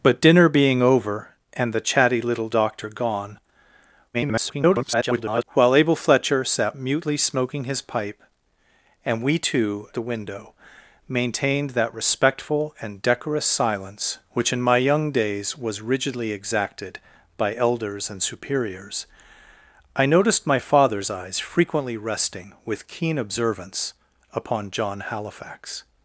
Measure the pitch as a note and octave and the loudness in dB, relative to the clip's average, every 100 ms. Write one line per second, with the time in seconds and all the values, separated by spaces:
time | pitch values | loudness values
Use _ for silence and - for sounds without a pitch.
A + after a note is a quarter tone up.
0 | C3+ B2 D#3+ F3 E3+ C#3+ C#3 B2+ B2 C3 | 4 6 6 8 6 6 4 4 4 4
1 | G#2 G#2 - _ _ - A#2+ A2 - C#3+ | 2 -6 -8 _ _ -4 -2 -2 0 2
2 | B2 B2 A#2 A2+ A2 A2+ G#2+ - G#2+ A2 | 4 2 -2 -4 0 0 0 -2 -14 -4
3 | A#2+ G#2 G2+ G#2+ _ _ _ _ _ _ | -2 -2 -6 -14 _ _ _ _ _ _
4 | _ A#2+ C#3+ A2 - C#3+ D#3+ F#3 - A2+ | _ -4 0 -2 -2 2 2 2 0 0
5 | A#2 A#2+ A2 A2+ - - B2 C3+ D#3 D#3+ | 0 -2 0 -2 0 4 6 6 4 2
6 | - C3 - C3+ B2+ - G#2+ C3+ C3 D3 | 4 4 4 -2 0 -2 -2 -2 -4 -2
7 | D3+ D3 - C3 B2+ D3 C3 C3+ - A#2+ | -2 -2 -2 -2 -4 -4 -6 -8 -6 -6
8 | G#2 - _ _ _ _ _ _ _ _ | -6 -10 _ _ _ _ _ _ _ _
9 | - A2+ B2+ E3 - C#3 G#2+ G#2 G#2+ B2 | -4 -2 0 0 0 0 0 -2 -6 -8
10 | A#2 A#2 G2 G2 - _ - - - _ | -6 -6 -6 -12 -16 _ -20 -20 -20 _
11 | - B2+ B2 A2+ C#3 C#3 C#3+ B2 A2+ A2 | -4 -2 -2 -2 -2 -2 -2 -2 -2 -2
12 | - - C3+ - - D3 D3+ - A2 G2+ | -4 4 2 2 -4 -2 -2 -8 -12 -2
13 | B2 B2 D#3 D3+ - - A#2+ G2+ G2 G#2+ | 0 0 0 -2 -2 0 0 -2 -8 -10
14 | - - _ - A2+ B2 B2 B2 C3 D3+ | -10 -10 _ -2 0 0 4 4 4 2
15 | D3+ C3 G#2+ G2+ G2+ - A#2 G2+ A2 C3+ | 2 0 0 -2 -6 -6 -6 -6 -2 -2
16 | C#3 A#2+ A2+ G#2 G2 A2 G2+ - F#2+ - | -2 -4 -4 -6 -2 -2 -2 -8 -14 -14
17 | _ - _ - G#2 A#2 A#2+ A#2+ G#2+ G2+ | _ -20 _ -2 -2 2 0 0 -4 -6
18 | - G2 - A2+ - C#3 A2+ F#2 G2+ - | -10 -6 -6 -6 -4 -4 -4 -8 -12 -12
19 | - - - - - - _ _ _ - | -12 -20 -20 -20 -20 -20 _ _ _ 0
20 | C3+ E3 G#3+ - - C3 - D3 C3+ G#2 | 4 6 4 2 2 0 4 4 6 2
21 | G2 F#2+ F#2 - - - E3+ D#3 B2+ A2+ | -4 -8 -8 -10 -2 0 2 0 -4 -6
22 | A2 G#2 - - G2+ - - G#2 - - | -4 -4 -4 -8 -16 -14 -6 -6 -8 -6
23 | E3 D#3 G#2 A#2+ A#2 G2 F#2 - - _ | -2 -2 -4 -2 -2 -2 -8 -8 -10 _
24 | _ _ _ A2+ - A2+ G2+ G#2 G#2 G2+ | _ _ _ -8 -4 -4 -4 -4 -4 -4
25 | - G#2+ G#2 - - - - - _ _ | -8 -8 -8 -12 -16 -16 -14 -14 _ _